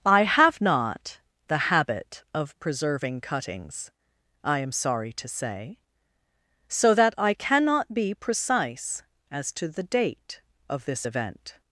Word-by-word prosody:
I 200 +1 +8
have 310 +8 +7
not 150 - 0 0.3
the - - +1
habit - - 0
of 150 -1 -5
preserving 140 -4 -3
cuttings, 95 - -7 0.5
I 145 -1 +1
am 135 -1 -6
sorry 115 -3 -1
to 125 - -9
say, 125 - -7 0.9
so 225 -2 +6
that 225 0 +6
I 205 0 +3
cannot 285 +1 +2
be 215 -4 -1
precise 220 - -1 0.3
as 140 -1 -5
to 170 - -5
the 175 +4 -7
date 235 +5 -2 0.3
of 140 -3 -6
this 135 -4 -4
event. 120 -5 -6
150 Hz, 135 wpm, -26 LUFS, -, 0.9 s, I